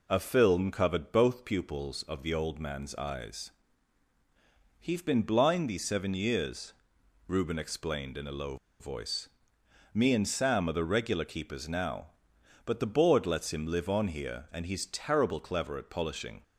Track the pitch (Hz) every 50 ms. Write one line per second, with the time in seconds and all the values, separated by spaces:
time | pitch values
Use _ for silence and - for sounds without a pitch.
0 | _ - 98 95 - - - 131 120 98 90 87 95 98 - - 95 87 85 85
1 | 76 - - 110 120 123 123 - - - 107 90 - - 78 71 71 69 65 -
2 | - - 78 71 67 82 82 80 80 80 76 76 78 73 71 69 69 69 - -
3 | 69 71 69 64 58 52 - - - - _ _ _ _ _ _ _ _ _ _
4 | _ _ _ _ _ _ _ _ _ _ _ _ _ _ _ _ - - 175 175
5 | - 156 135 117 101 - 110 117 135 156 175 180 165 120 98 85 - - 104 98
6 | 90 98 95 92 101 117 123 95 76 65 62 - - - _ _ _ _ _ _
7 | _ _ _ _ _ - 90 95 90 80 82 78 78 - - - - 80 76 73
8 | 69 65 64 71 71 71 69 69 71 71 67 67 _ _ _ _ - 69 67 58
9 | 55 - - - - - _ _ _ _ _ _ _ _ _ - - _ - 110
10 | 120 135 127 110 101 - - - 131 135 123 101 87 82 78 82 82 82 98 117
11 | 113 117 104 85 78 - - 82 71 - - 67 73 80 85 90 92 78 58 50
12 | - - _ _ _ _ _ _ _ _ - - _ - 117 - 127 107 104 139
13 | 165 175 151 113 85 90 82 76 - - 85 76 78 82 85 87 - 95 98 104
14 | 110 92 76 76 69 64 60 62 76 - - 85 85 87 98 90 - - - -
15 | - - 147 151 127 90 82 76 - - 92 85 76 71 71 67 62 _ - 90
16 | 85 78 76 - - 58 53 50 _ _ _